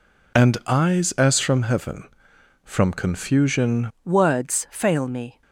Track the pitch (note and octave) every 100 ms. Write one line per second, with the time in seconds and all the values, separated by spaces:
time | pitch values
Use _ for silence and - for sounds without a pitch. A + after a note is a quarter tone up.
0 | _ _ _ A#2+ B2 A2+ - C3 E3+ F3+
1 | F3 - C3+ - - B2+ A#2 A#2+ - -
2 | - _ _ _ _ _ - - F#2 F2+
3 | F#2 F2 - C3+ C#3 C3+ A#2+ A#2 A#2 _
4 | F3+ F#3+ F3+ B2+ B2+ - - - G#3+ D3+
5 | B2+ B2 A#2+ _ _